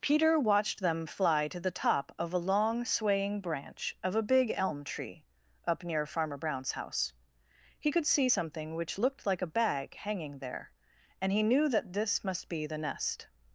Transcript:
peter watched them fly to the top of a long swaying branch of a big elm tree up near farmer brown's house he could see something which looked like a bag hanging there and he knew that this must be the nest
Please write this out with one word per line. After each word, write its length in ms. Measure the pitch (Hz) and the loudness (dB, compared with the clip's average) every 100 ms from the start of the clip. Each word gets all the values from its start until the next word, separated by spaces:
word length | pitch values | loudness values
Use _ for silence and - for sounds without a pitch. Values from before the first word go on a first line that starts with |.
peter 360 | - 294 320 320 | 2 4 4 4
watched 400 | 226 202 208 - | 4 2 2 -2
them 260 | 185 165 | 0 0
fly 420 | 160 - 180 156 151 | -4 2 4 4 0
to 120 | 180 | -2
the 180 | 180 - | -4 0
top 340 | 247 151 - - | 2 2 -2 -6
of 160 | 170 | 0
a 40 | 175 | 0
long 460 | 175 196 220 233 | 2 2 2 0
swaying 560 | 240 - 214 196 202 208 | -2 0 2 2 0 -2
branch 560 | 185 143 - - - - | -2 -4 -4 -8 -8 -4
of 140 | 190 | -2
a 120 | 208 220 | 0 4
big 220 | 262 240 | 4 4
elm 340 | - 190 143 | 0 0 -2
tree 400 | 143 - 117 95 _ _ _ _ | -6 -8 -8 -12 _ _ _ _
up 200 | - 170 | -2 -2
near 240 | 175 156 151 | 0 -2 0
farmer 300 | 165 156 143 | -2 -2 -2
brown's 340 | 160 135 131 | -2 -2 -4
house 420 | - 82 - - - _ _ _ _ - - | -6 -6 -4 -6 -8 _ _ _ _ -20 -4
he 120 | 302 | -2
could 180 | 339 294 | 0 0
see 220 | - 262 | 2 2
something 480 | - 165 160 156 | 2 -2 -6 -6
which 240 | 160 170 - | -4 -4 0
looked 280 | 247 - 208 | 0 0 -2
like 160 | 185 | 0
a 140 | 175 226 | 0 2
bag 380 | 220 143 139 | 2 0 -4
hanging 460 | - 202 208 151 139 | -8 -4 -4 -4 -6
there 340 | 131 - - _ _ _ _ _ | -6 -8 -10 _ _ _ _ _
and 100 | 190 | 0
he 120 | 202 | 2
knew 260 | 214 262 302 | 4 4 4
that 240 | 240 185 | 2 0
this 320 | 190 214 - 196 | -2 -2 -2 -2
must 240 | 180 - | -4 -4
be 160 | 165 151 | -4 -2
the 120 | 156 | -2
nest 500 | 156 165 - - - _ _ | -4 -4 -6 -6 -14 _ _